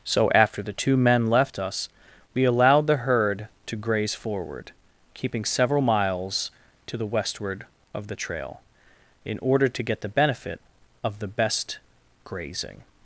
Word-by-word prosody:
So - - +3
after 110 -2 +5
the 105 0 -8
two 135 +6 +2
men 120 -2 +4
left 130 0 +3
us, 95 0 -4 0.4
we 130 - +1
allowed 130 +4 +6
the 150 -1 +4
herd 110 -5 +1 0.2
to - - -5
graze 110 -1 -1
forward, 100 -7 -8 0.4
keeping 110 -3 -5
several 140 +6 +2
miles 95 -6 0 0.4
to - - -6
the 115 - -4
westward 105 -2 -4 0.3
of 105 0 -8
the 105 - -8
trail - - -7 0.6
in - - -5
order 135 +1 +3
to 125 0 -5
get 110 -1 -3
the 105 - -6
benefit 135 +4 0 0.4
of 105 -2 -4
the 105 - -6
best 110 +2 -1 0.4
grazing. - - -8
115 Hz, 150 wpm, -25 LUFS, 105-125 Hz, 0.6 s, allowed